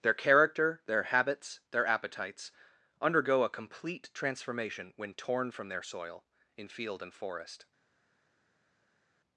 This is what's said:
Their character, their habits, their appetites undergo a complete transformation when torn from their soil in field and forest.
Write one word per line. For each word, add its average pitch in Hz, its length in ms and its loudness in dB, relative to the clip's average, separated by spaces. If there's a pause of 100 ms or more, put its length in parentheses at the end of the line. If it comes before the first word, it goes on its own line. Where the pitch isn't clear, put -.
Their 113 120 4
character, 156 720 6
their 110 160 2
habits, 127 560 0 (120)
their 120 140 2
appetites 104 640 -4 (500)
undergo 139 420 4
a 107 60 2
complete - 640 -10
transformation 117 840 -6
when 104 180 -8
torn 123 380 -2
from 101 160 -10
their 92 140 -6
soil 85 420 -10 (320)
in 104 120 -12
field 104 340 -8
and 90 100 -12
forest. 87 540 -10 (1700)